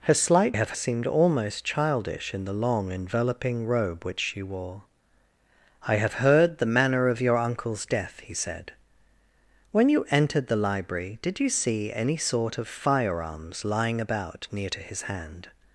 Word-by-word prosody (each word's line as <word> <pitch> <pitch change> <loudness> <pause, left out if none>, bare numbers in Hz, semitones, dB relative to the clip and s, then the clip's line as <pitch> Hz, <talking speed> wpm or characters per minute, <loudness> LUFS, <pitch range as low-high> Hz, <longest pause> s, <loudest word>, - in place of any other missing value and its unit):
Her 155 - +7
slight 175 - +5
have 110 +1 -1
seemed 120 -1 -2
almost 145 - +2
childish 150 -12 -1
in 95 -1 -5
the 95 - -6
long 105 -3 -1
enveloping 120 +6 -2
robe 105 -8 -1
which 90 +1 -4
she 100 - -3
wore. 95 0 -10 1.0
"I 110 - +3
have 110 +2 0
heard 160 +5 +6
the 115 -2 +1
manner 125 +1 +4
of 125 0 -1
your 120 -1 +4
uncle's 115 -2 -3
death," - - -3
he - - -15
said. - - -5 1.0
"When 225 +6 +6
you 300 - +4
entered 145 -1 +3
the 110 -2 +1
library 95 0 -4
did 180 +8 -4
you 275 - +3
see 110 - 0
any 135 +9 -1
sort 115 -4 -1
of 115 - -5
firearms 85 - -2
lying 115 +2 0
about 105 -6 -5
near 100 -2 -5
to - - -5
his - - -7
hand?" 85 -2 -9
115 Hz, 165 wpm, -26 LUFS, 100-130 Hz, 1.0 s, Her